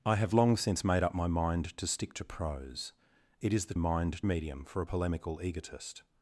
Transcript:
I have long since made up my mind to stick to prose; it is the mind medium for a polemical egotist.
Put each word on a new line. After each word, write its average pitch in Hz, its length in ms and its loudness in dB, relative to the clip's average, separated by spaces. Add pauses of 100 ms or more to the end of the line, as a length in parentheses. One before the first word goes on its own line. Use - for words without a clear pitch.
I 110 120 4
have 101 180 2
long 117 240 8
since - 260 0
made 92 200 4
up 87 100 2
my 85 140 0
mind 85 500 0
to - 80 -6
stick - 300 -4
to - 100 -10
prose; 67 680 -8 (460)
it 107 140 0
is 107 140 0
the 92 80 -8
mind 85 500 0
medium 78 420 -2
for - 160 -6
a 85 60 -4
polemical 85 580 -4
egotist. - 600 -10 (180)